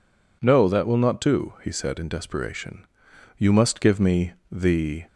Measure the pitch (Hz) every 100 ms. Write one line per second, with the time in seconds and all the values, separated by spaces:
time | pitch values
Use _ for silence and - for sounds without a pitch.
0 | _ _ _ _ 120 139 95 101 95 120
1 | 120 - 147 113 - - 107 - 69 69
2 | 80 85 - 73 57 - - - _ _
3 | _ - - _ 101 104 117 - 110 98
4 | 95 87 90 - _ 90 90 82 78 78
5 | 82